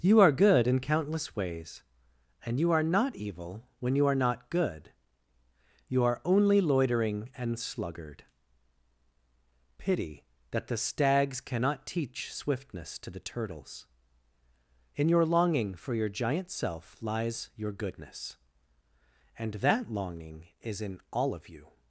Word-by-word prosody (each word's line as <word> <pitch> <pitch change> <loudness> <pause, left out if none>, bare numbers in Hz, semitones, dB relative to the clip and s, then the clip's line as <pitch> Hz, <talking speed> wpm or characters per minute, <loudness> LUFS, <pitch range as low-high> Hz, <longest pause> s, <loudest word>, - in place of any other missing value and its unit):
You 210 +5 +8
are 195 -6 +10
good 180 - +6
in 130 +1 +3
countless 155 +3 -1
ways, 85 -5 -6 0.6
and 120 +3 -2
you 170 +2 +3
are 160 -1 +5
not 195 +12 +2
evil 100 +3 -9
when 125 +2 0
you 145 0 +5
are 140 - +3
not 125 -2 0
good, 150 - -2 1.0
You 130 -1 +2
are 120 0 +1
only 200 +2 +6
loitering 120 - +1
and 115 -2 -3
sluggard. 85 -9 -7 1.5
Pity 85 - -2 0.3
that - - -3
the - - -2
stags 140 -2 +2
cannot 135 +3 -2
teach 145 -5 -5
swiftness 130 - -5
to - - -11
the - - -11
turtles. - - -8 1.1
In 145 +3 +2
your 170 0 +6
longing 165 - +2
for 85 +9 -6
your 110 -2 0
giant 130 - -2
self 80 - -5
lies 115 +1 -3
your 105 -1 -4
goodness: 100 - -8 1.0
and 110 -2 -5
that 225 - +2
longing 85 -5 -7
is 110 -2 -6
in 95 -4 -7
all - - 0
of - - -16
you. - - -19
125 Hz, 135 wpm, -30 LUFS, 105-155 Hz, 1.5 s, are